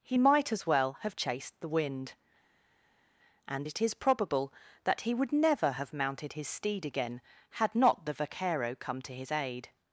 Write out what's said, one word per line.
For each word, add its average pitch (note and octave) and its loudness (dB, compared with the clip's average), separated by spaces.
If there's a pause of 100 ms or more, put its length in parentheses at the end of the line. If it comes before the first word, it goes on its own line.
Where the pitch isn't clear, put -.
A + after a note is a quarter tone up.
He B3+ 0
might C#4 6
as - -6
well C3+ 4
have - -4
chased - -4
the E3 -8
wind; C#3 -2 (1300)
and C#3 -4
it - -8
is A3 0
probable D#3 0 (320)
that - 0
he A#3 -2
would B3+ 0
never D4 2
have C#3 -6
mounted C#3 -4
his D3+ -8
steed G#3 -6
again B2 -4 (300)
had - -2
not A#3 4
the D3+ -2
vaquero C#3+ -2
come C3 -6
to C3 -12
his C3 -8
aid. C3 -6 (220)